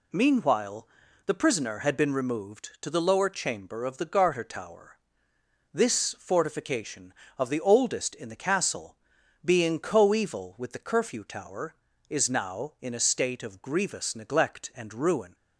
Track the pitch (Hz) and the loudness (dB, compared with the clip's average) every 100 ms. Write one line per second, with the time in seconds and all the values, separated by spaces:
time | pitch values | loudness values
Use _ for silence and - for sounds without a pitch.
0 | _ 170 277 262 143 110 101 104 - _ | _ 2 4 4 4 2 0 -12 -14 _
1 | _ _ - 185 311 196 117 107 143 135 | _ _ -4 2 2 2 -2 0 0 2
2 | 147 135 127 117 98 107 - - 151 165 | 2 2 -2 -4 -6 -14 -18 -14 -4 0
3 | 170 190 196 185 147 110 92 113 127 127 | 2 4 2 -2 -6 -6 -8 -6 -6 -6
4 | 165 196 180 123 110 104 87 85 - - | -2 4 4 2 -8 -10 -12 -18 -20 -20
5 | _ _ _ _ _ _ _ 143 240 - | _ _ _ _ _ _ _ 2 2 2
6 | - - - 180 156 - - 123 101 - | -2 -6 2 2 2 -4 -4 -6 -6 -16
7 | 92 _ - - 123 151 196 226 247 117 | -20 _ -20 -6 -2 0 6 6 6 -4
8 | - - 127 110 180 196 - - - _ | -6 -8 -14 -6 -2 0 0 -4 -12 _
9 | _ _ _ _ 147 180 165 160 - 214 | _ _ _ _ 2 4 4 0 2 6
10 | 202 220 202 104 92 104 123 - - 233 | 6 4 0 -6 -10 -10 -10 -10 -2 -2
11 | 226 113 - 104 95 98 160 _ _ _ | -2 -10 -10 -12 -10 -10 -10 _ _ _
12 | _ 147 120 127 95 95 147 _ 131 117 | _ -2 0 0 -2 -8 -8 _ -10 -2
13 | - - 127 123 117 98 - 165 202 95 | 0 0 -2 -2 -10 -12 -4 -2 -2 -6
14 | - 113 107 147 135 - - - 110 107 | -8 -8 -2 0 0 -4 -16 -14 -12 -2
15 | 160 151 87 _ _ | 0 0 -4 _ _